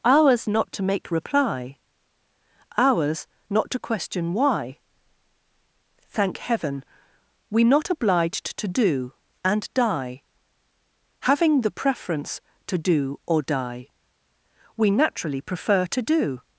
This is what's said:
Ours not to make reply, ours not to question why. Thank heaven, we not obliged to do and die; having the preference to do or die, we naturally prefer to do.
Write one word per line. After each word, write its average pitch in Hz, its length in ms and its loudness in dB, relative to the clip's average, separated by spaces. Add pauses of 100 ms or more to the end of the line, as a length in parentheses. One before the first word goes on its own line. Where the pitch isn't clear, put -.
Ours 269 440 4
not 214 260 0
to 190 100 -4
make 190 300 -2
reply, 156 640 -2 (1000)
ours 165 500 0 (220)
not 202 220 0
to 254 80 -4
question 175 520 -4
why. 180 460 0 (1200)
Thank - 380 -2
heaven, 143 480 -4 (680)
we 226 140 4
not 277 240 4
obliged 180 680 0
to 208 100 -4
do 151 420 0 (320)
and 208 300 0
die; 143 480 -2 (1000)
having 277 400 4
the 208 80 0
preference - 680 -4 (280)
to 180 100 -2
do 151 500 0
or 160 140 2
die, 127 460 -6 (920)
we 214 120 4
naturally 180 520 0
prefer 185 460 0
to - 140 -4
do. 220 420 0 (140)